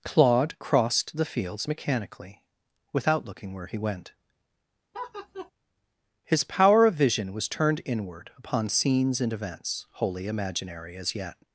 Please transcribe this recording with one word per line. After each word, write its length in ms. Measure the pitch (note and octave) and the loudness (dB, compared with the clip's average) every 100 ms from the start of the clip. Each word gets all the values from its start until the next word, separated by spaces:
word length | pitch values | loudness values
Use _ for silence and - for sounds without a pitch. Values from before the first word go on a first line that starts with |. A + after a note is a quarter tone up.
Claude 540 | - - C3 A#2+ D#3 - | 2 6 6 6 0 -6
crossed 580 | - C3+ A#2 - - | 2 2 2 -2 -4
the 120 | D#3 D#3+ | -4 -4
fields 420 | - F2+ G#2 - | -2 -4 -6 -6
mechanically, 760 | D3+ - B2+ G#2 - F#2+ G2 _ _ _ _ _ | -4 -2 -2 -4 -12 -16 -18 _ _ _ _ _
without 340 | C#3 D#3+ D#3 - | 0 2 0 -2
looking 260 | - G2 | -10 -10
where 140 | F#2+ F2+ | -8 -6
he 120 | G#2+ | -2
went. 340 | G#2+ F#2 - _ _ _ _ _ _ _ _ A4+ A#4+ G#4 - G4 - _ _ _ _ _ _ _ | -2 -4 -10 _ _ _ _ _ _ _ _ -10 -10 -12 -14 -14 -14 _ _ _ _ _ _ _
His 220 | _ D#3 | _ -2
power 420 | - - F#3+ A3 A3+ | 0 4 6 8 6
of 80 | |
vision 380 | D#3 C3+ - F#2+ | 4 2 2 -4
was 160 | G#2 - | -6 -8
turned 340 | - D3+ D3+ | 0 2 2
inward 460 | - A#2 G2 E2+ - - | -2 -2 -4 -10 -18 -20
upon 320 | - A#2+ A2 | -2 -2 0
scenes 520 | - C#3 C3 C3 B2 | 0 2 2 2 0
and 120 | A#2+ | -2
events 540 | G#2+ G2+ D#2+ - - - | -2 -6 -8 -10 -10 -12
wholly 340 | - G#2 F2+ G2 | -4 -2 -2 -4
imaginary 680 | G#2+ G2 F2 F#2 E2+ E2 F2+ | -4 -4 -6 -8 -10 -12 -8
as 160 | F2 | -8
yet. 240 | G#2+ F2+ - _ | -6 -8 -10 _